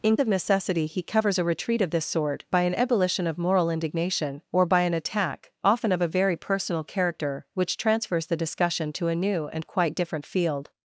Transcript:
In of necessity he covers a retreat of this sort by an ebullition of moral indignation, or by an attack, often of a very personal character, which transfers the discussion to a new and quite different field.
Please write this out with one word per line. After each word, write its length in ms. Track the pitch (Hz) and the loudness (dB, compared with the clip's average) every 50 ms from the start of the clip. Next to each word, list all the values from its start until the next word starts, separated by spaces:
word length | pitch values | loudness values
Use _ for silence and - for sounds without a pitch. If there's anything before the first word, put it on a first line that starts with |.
| - | 4
In 140 | 214 220 220 | 2 2 4
of 80 | 262 | 2
necessity 580 | 226 202 185 - - 196 196 - - 170 165 156 | 0 0 0 2 2 2 2 2 -2 0 0 -2
he 160 | 156 - 185 | -2 -4 -6
covers 360 | - - - 220 208 208 185 | -6 0 0 2 2 2 0
a 60 | 185 170 | 2 0
retreat 380 | 170 165 - - - 233 220 | 0 0 -2 0 -2 0 0
of 80 | 202 160 | 0 0
this 160 | 165 165 - | 0 -2 -2
sort 400 | - - 165 151 147 143 - - _ | 0 -2 0 0 0 -2 -4 -4 _
by 120 | - 180 | 0 2
an 120 | 180 180 180 | 2 2 2
ebullition 520 | - 165 240 254 202 185 185 - - 175 | 0 2 2 4 2 2 2 0 0 -2
of 100 | 170 151 | -2 -2
moral 320 | 175 170 180 190 190 170 170 | 0 0 2 2 2 2 2
indignation, 720 | 165 165 165 151 160 165 170 185 - - 165 143 139 143 _ _ | 0 -2 -2 -2 -2 -2 -2 -2 -2 -2 -4 -4 -6 -8 _ _
or 160 | - 180 185 | 2 2 4
by 160 | 170 185 180 | 4 4 2
an 120 | 180 175 170 | 4 2 0
attack, 580 | 165 - - - 214 190 147 - _ - _ _ _ - | -2 -4 -4 -2 -2 -2 -2 -4 _ -12 _ _ _ 2
often 260 | 196 226 240 - 208 | 2 2 2 2 0
of 100 | 185 175 | 0 2
a 60 | 175 | 0
very 300 | 160 170 185 190 196 180 | 0 0 0 2 0 0
personal 440 | 160 - - 196 196 - - 175 165 | -2 -2 -4 -4 -4 -2 -4 -4 -4
character, 640 | 151 - - 196 180 175 165 - 156 143 139 139 - _ _ | -4 -4 -2 -2 -2 -2 -2 -4 -4 -4 -4 -6 -10 _ _
which 200 | 185 185 - - | -2 -2 -2 -2
transfers 520 | - - 214 220 226 - - 180 165 165 | -2 0 0 0 0 0 -2 -2 -2 0
the 100 | _ 170 | _ -2
discussion 560 | 151 160 156 - - 175 175 - - 160 151 147 | -2 -2 -6 0 0 0 0 0 -2 -4 -4 -4
to 140 | - 175 | -2 -2
a 80 | 170 165 | 0 0
new 320 | 170 185 202 202 165 151 | 0 0 0 0 -2 -4
and 200 | - - 160 160 | -4 -6 -8 -8
quite 260 | - - 190 175 160 - | -4 -2 0 0 0 0
different 320 | - 175 - - 151 - | -2 -4 -2 -4 -8 -8
field. 440 | - - 185 175 165 147 139 143 - _ _ _ | -4 -2 0 0 0 -2 -2 -6 -10 _ _ _